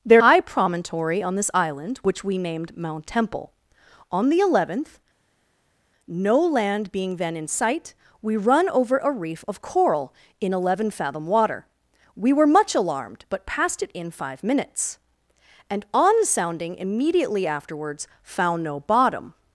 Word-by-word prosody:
There 230 -1 +9
high 305 +9 +9
promontory 175 - -1
on 180 -1 -3
this 205 +1 0
island, 175 - -1
which 190 -1 -1
we 195 -1 -3
named 165 -2 -6
Mount 155 -2 -8
Temple. 230 -3 -3 0.6
On 265 - +2
the 325 +4 +4
Eleventh, 325 -6 +1 1.1
no 200 +8 +2
land 215 - +1
being 190 -1 -4
then 170 -2 -4
in 155 -1 -8
sight, 230 - -1 0.3
we 220 -1 -1
run 270 - +4
over 255 -3 +2
a 285 - 0
reef 165 - -8
of 205 -2 -9
coral, 370 0 +1 0.3
in 195 -3 -2
eleven 185 +4 0
fathom 155 -3 -6
water. 220 +4 +1 0.5
We 240 +5 +2
were 300 +2 +6
much 400 +7 +5
alarmed, - - -3
but - - -6
passed 340 +5 -1
it 405 - -4
in 170 -1 -9
five 135 -4 -10
minutes; 265 +7 -1 0.7
and 200 0 -5
on 400 - +6
sounding 170 - -1
immediately 210 - 0
afterwards, 150 0 -6 0.2
found 170 -2 -1
no 145 -3 -6
bottom. 230 - +2
200 Hz, 150 wpm, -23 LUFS, 170-260 Hz, 1.1 s, There